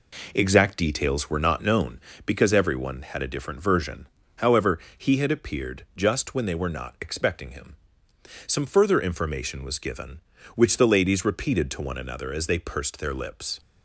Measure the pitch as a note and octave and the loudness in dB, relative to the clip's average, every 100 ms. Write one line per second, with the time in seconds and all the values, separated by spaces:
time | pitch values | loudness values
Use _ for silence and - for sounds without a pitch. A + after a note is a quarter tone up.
0 | _ - - - G2 G2 G2 - D#2+ C#2+ | _ -16 -6 0 6 6 6 0 -2 0
1 | D2 C#2+ - D2+ E2 D#2+ F#2 A2+ B1+ B1 | -2 -2 -2 0 2 2 2 2 0 -8
2 | - - - G#2+ G#2+ G2+ F2+ B1+ C2 C2 | -20 -10 -6 2 4 4 2 -2 -6 -8
3 | - - C2 C2 C#2 C2+ F#2+ F2+ - - | -10 -8 -6 -8 -10 -6 2 2 0 -10
4 | - _ _ - A#2 A#2+ G2 E2 - _ | -18 _ _ -2 4 4 4 -2 -8 _
5 | - C3+ C#3 D3+ - C#2+ B1+ C2 - - | 0 0 0 -4 -6 -8 -8 -12 -18 0
6 | G2+ B2+ - C3 G#2+ E2 F2+ C#2+ B1+ _ | 0 0 -4 -4 -2 -2 -4 -4 -10 _
7 | - - G#2+ - C2 B1+ - - _ _ | -12 -4 -4 -4 -14 -16 -18 -20 _ _
8 | _ _ - - - - C#3 G3 G#3 F#3 | _ _ -20 -20 -6 -4 2 4 6 4
9 | F2 E2 E2 C2+ B1 C2+ C2+ C2+ C2 - | 0 -2 -4 -4 -8 -10 -10 -8 -8 -10
10 | B1+ C#2 _ _ - - A#2 - A#2+ G2+ | -14 -16 _ _ -12 2 4 6 6 6
11 | F#2 F#2+ G#2+ G2 - G2+ C#2 - C#2 B1 | 4 2 0 -2 -2 -2 -2 -6 -8 -8
12 | B1 A#1+ C2 D2 E2 F2+ - D2+ C#2+ - | -10 -8 -6 -6 -2 -2 -2 -6 -6 -6
13 | D2 C2 B1 - - - _ _ | -6 -6 -8 -10 -10 -10 _ _